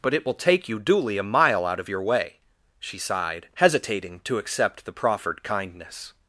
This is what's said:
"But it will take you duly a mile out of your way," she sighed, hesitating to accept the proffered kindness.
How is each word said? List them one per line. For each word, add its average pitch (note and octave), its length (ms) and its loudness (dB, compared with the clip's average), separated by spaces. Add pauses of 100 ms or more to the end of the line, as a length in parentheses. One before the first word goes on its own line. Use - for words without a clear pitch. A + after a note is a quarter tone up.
"But C3 120 0
it - 120 -2
will B2+ 80 0
take F3+ 340 2
you A2 120 -4
duly A#2 380 2
a G2 60 -2
mile A2 420 4
out F2+ 140 -2
of F#2 100 -8
your F#2+ 140 -2
way," G2+ 360 0 (400)
she - 200 -14
sighed, E2+ 580 -4
hesitating G2+ 680 2
to B2 140 -2
accept - 480 -2
the - 60 -10
proffered G#2 520 -2
kindness. F#2 720 -8 (140)